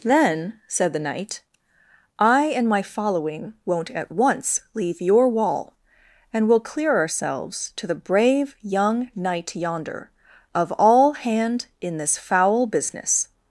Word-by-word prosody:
"Then," 225 - +2
said 180 -3 0
the 155 - -2
knight, 150 +7 -6 0.8
"I 245 +7 +5
and 255 -6 0
my 205 -2 +2
following 195 -3 -4
won't 175 -3 -3
at - - -7
once 260 +4 +1
leave 180 -5 -4
your 215 +8 +5
wall, 225 -3 -2 0.6
and 220 -1 +1
will 230 0 +6
clear 305 +5 -1
ourselves 160 0 -3
to - - -8
the 170 - -2
brave 260 +11 +1
young 210 +4 -1
knight 180 -2 -4
yonder 170 -2 -7 0.4
of 170 -1 0
all 250 +7 +6
hand 235 -3 -2
in 175 -2 -6
this 150 0 +1
foul 195 +6 +3
business." 225 - 0
210 Hz, 140 wpm, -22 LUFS, 175-245 Hz, 0.8 s, will